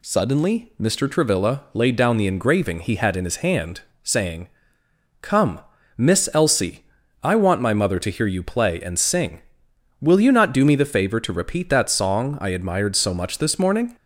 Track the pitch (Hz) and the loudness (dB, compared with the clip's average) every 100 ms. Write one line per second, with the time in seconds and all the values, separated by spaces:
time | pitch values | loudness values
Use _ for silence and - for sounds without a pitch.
0 | - 202 104 139 175 233 - - 110 - | -2 -2 0 0 0 -2 -6 -6 -4 -2
1 | 139 - 127 95 101 139 - 110 123 120 | -2 0 0 2 0 -2 -6 -2 0 2
2 | 123 113 98 95 117 180 123 82 98 107 | 2 2 0 0 0 0 0 -6 -4 0
3 | 110 92 90 - 175 160 82 87 _ _ | 0 0 -6 -4 -2 -2 -4 -12 _ _
4 | - 123 92 82 87 _ _ _ _ _ | -4 -4 -4 -8 -16 _ _ _ _ _
5 | _ _ - 208 160 76 - _ _ - | _ _ -2 0 0 -4 -16 _ _ 0
6 | 131 190 - 156 156 - 87 - _ _ | 2 2 2 2 2 2 -2 -8 _ _
7 | _ _ 147 220 190 175 120 104 101 92 | _ _ -2 2 2 2 0 2 0 0
8 | 107 - 110 92 87 123 107 85 90 87 | -4 -2 -2 -2 -4 0 0 -2 -6 -4
9 | - 180 127 - _ _ _ _ _ _ | -2 -2 -4 -8 _ _ _ _ _ _
10 | 147 190 247 247 208 131 143 143 139 101 | 2 4 6 6 4 4 4 4 2 2
11 | 98 110 - 85 - 170 180 135 110 - | 0 -2 -4 -6 -4 -6 0 0 2 -2
12 | 95 101 131 143 98 92 92 92 101 98 | 0 0 -2 -4 -4 -4 -4 -2 0 0
13 | 104 90 90 - 156 - 185 208 240 - | -2 -2 -6 -4 -4 0 0 0 -2 -8